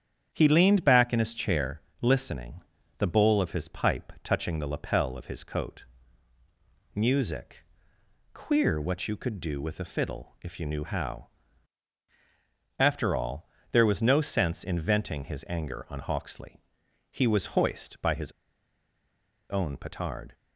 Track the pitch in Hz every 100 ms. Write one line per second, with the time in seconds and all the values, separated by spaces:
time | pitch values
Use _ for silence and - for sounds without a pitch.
0 | _ _ _ - 151 156 190 202 - 127
1 | 123 117 113 - - 80 65 71 _ _
2 | 117 131 - 67 60 73 _ _ _ _
3 | 92 107 107 107 90 87 - - 104 65
4 | - - - 104 - 80 73 73 - 98
5 | 69 64 - - - - 65 - - -
6 | _ _ _ _ _ _ _ _ _ -
7 | 113 139 98 67 - - _ _ _ _
8 | _ _ _ - - 294 285 78 76 90
9 | - 104 123 101 82 71 76 - 90 -
10 | 135 58 - _ 85 - 78 76 73 98
11 | 65 57 - _ _ _ _ _ _ _
12 | _ _ _ _ _ _ _ - 139 -
13 | 107 69 60 73 _ _ _ 120 113 98
14 | 113 143 147 - 87 - - 85 82 107
15 | - 73 69 71 - 87 78 58 - 71
16 | - 71 - - 60 - _ _ _ _
17 | _ - 123 104 - - 131 - - -
18 | 82 78 76 - _ _ _ _ _ _
19 | _ _ _ _ _ 98 82 67 - -
20 | 87 57 57 - _